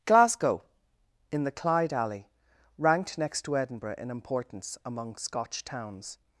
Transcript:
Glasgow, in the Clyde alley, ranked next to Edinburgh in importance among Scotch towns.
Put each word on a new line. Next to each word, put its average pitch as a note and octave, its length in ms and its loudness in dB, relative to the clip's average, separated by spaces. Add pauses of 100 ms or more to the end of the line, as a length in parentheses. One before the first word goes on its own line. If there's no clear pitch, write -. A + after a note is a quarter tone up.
Glasgow, G#3+ 580 6 (680)
in D3 120 0
the C#3 80 -2
Clyde E3 420 0
alley, A2 340 -4 (520)
ranked D#3+ 400 2
next D#3 240 -4
to C#3+ 120 -2
Edinburgh A#2+ 440 -4
in A#2+ 100 -8
importance B2 760 -6
among A#2 320 -8
Scotch - 480 -6
towns. G#2+ 540 -10 (240)